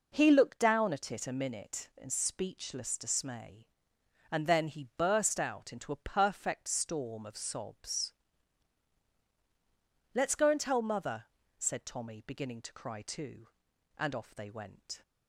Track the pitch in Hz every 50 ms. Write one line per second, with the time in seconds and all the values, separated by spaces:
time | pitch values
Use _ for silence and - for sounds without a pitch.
0 | _ _ - - 302 311 294 277 240 - - _ 233 220 220 226 220 202 151 135
1 | - - 120 107 - 135 127 131 135 135 117 101 - - - - - - _ -
2 | - 131 - - - - - - 190 185 - - - - - 127 123 - - -
3 | - 117 - - - 135 120 113 110 101 92 110 113 _ _ _ _ _ _ _
4 | _ _ _ _ _ - 160 156 156 156 170 160 160 156 - 151 139 - _ -
5 | 165 180 208 220 202 - - - 151 127 104 98 - - 120 117 - - 143 -
6 | _ - - 202 196 208 180 - - 190 - _ _ - - - - - 170 151
7 | 127 117 113 110 107 104 - - - - - 131 107 104 104 _ - - - -
8 | - - _ _ _ _ _ _ _ _ _ _ _ _ _ _ _ _ _ _
9 | _ _ _ _ _ _ _ _ _ _ _ _ _ _ _ _ _ _ _ _
10 | _ _ _ 233 269 - - - 302 294 202 - - 262 269 240 220 220 214 202
11 | - 143 113 110 - _ _ _ _ _ _ _ - - - 123 _ - - 127
12 | 117 113 110 107 - - 131 - 143 127 117 117 - - - - - 127 113 107
13 | 107 - - - 156 120 113 110 113 _ _ _ _ _ _ _ _ _ _ -
14 | 147 147 135 117 - - - - 107 104 110 110 104 95 98 - _ - - -
15 | _ _ _ _ _